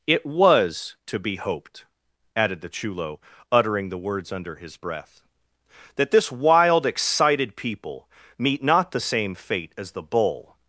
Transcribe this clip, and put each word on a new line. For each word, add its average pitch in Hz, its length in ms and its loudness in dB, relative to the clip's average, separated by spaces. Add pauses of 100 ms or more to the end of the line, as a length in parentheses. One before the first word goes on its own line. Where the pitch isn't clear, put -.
It 160 180 2
was 143 680 2 (120)
to 110 120 -6
be 98 180 -6
hoped," - 480 -10 (500)
added 95 260 0
the 87 80 -12
chulo, 85 500 -8 (320)
uttering 107 380 2
the 90 80 -8
words 95 340 -6
under 87 240 -10
his 82 220 -18
breath, - 460 -10 (760)
"that 139 160 0
this 214 200 4
wild, 160 540 4
excited 139 680 0
people 82 520 -8 (300)
meet 135 260 -2
not 170 280 2
the 127 80 -4
same 104 360 -4
fate 87 420 -8
as 98 140 -12
the 90 100 -10
bull!" 85 560 -2 (100)